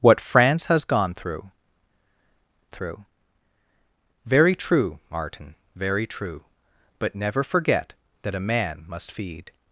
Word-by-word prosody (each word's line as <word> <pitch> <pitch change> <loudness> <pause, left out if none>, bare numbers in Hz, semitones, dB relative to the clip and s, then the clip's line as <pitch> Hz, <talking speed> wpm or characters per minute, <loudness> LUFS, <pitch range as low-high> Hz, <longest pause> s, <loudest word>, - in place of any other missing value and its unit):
What - - +9
France 135 +6 +5
has 165 -3 +6
gone 100 -9 0
through 95 +1 -9 1.2
through" 105 - -10 1.2
"Very 155 +8 +6
true, - - 0
Martin, 75 +1 -9 0.2
very 95 +3 -1
true, 85 -9 -10 0.6
But - - -3
never 105 +6 -1
forget 175 +4 0 0.3
that 100 -2 -4
a 95 +2 -5
man 95 -10 -1
must 85 0 -7
feed." 85 -6 -11
105 Hz, 115 wpm, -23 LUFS, 90-130 Hz, 1.2 s, What